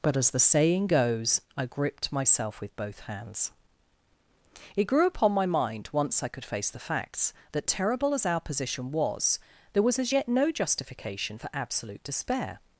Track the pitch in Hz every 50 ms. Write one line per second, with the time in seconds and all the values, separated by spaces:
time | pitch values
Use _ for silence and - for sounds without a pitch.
0 | - 156 139 139 123 - - 127 - - - 151 156 165 175 185 202 185 175 139
1 | 123 120 117 113 113 110 - - _ _ _ - 135 123 - - 143 143 - -
2 | - - - 139 135 - - - 113 107 - - 104 101 _ - 104 104 101 -
3 | - - 104 98 110 98 98 - - - - _ _ _ _ _ _ _ _ _
4 | _ _ _ _ _ _ _ _ _ _ _ - - - - 196 202 - 254 294
5 | 349 370 - - 226 208 202 196 190 180 175 151 127 110 113 107 104 - - 147
6 | 143 - - - 143 123 - 135 120 - 113 104 101 - - 120 - - 160 127
7 | - - - - - - - - - _ - 226 - - - - 190 208 247 240
8 | 285 285 294 262 - 180 170 165 - - 143 - 135 - - - 123 131 147 160
9 | 147 110 107 - - - - - - - - - - _ - 202 208 247 247 -
10 | 254 240 269 269 - - 240 254 277 320 320 - - - - - 135 - 127 -
11 | - 110 98 98 - - 107 110 - - - 143 127 - - - - 107 101 -
12 | _ - 139 - - - 254 262 156 95 95 - _ _ _